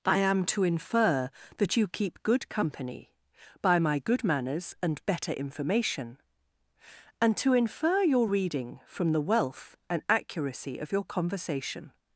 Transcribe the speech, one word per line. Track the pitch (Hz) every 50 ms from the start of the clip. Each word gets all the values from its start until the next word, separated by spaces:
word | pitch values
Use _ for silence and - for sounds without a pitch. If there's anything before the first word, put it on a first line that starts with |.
| _
I | 190 -
am | 196 196 190 196 190 185
to | - - 208 190
infer | 175 170 160 - - - 233 226 196 147 131 127 131 _ - - - -
that | - 202 - -
you | 226 214
keep | 180 - - 104 90 _ - _
good | 220 233 254 - _
company | - 214 175 151 - - 127 123 131 123 - _ _ _ _ _ _ _ - - - _
by | - 190 180
my | 170 165 156 147 143
good | - - 240 247 -
manners | 185 151 135 123 127 139 170 180 - - _
and | - 170 151 - _
better | - 180 156 - -
information; | 151 - 143 139 - - 139 151 196 240 220 - - - 123 117 123 _ _ _ _ _ _ _ _ _ _ _ _ _ - - - - - - _ _
and | 233 226 220
to | - - 269
infer | 254 247 240 214 - - - 330 370 403
your | 392 320 269 247 233
reading | 208 196 196 190 180 - 135 123 120 123 - -
from | - - - 175 165
the | 156 156
wealth, | 147 165 214 233 156 131 - - - - - _ _ _
and | 175 160 - -
accuracy | 220 226 - - - 170 147 139 127 - - 147 123 -
of | 143 -
your | - 202 196
conversation." | - - 180 170 175 202 180 - - 147 139 - - - 165 156 135 _ _ _ _ _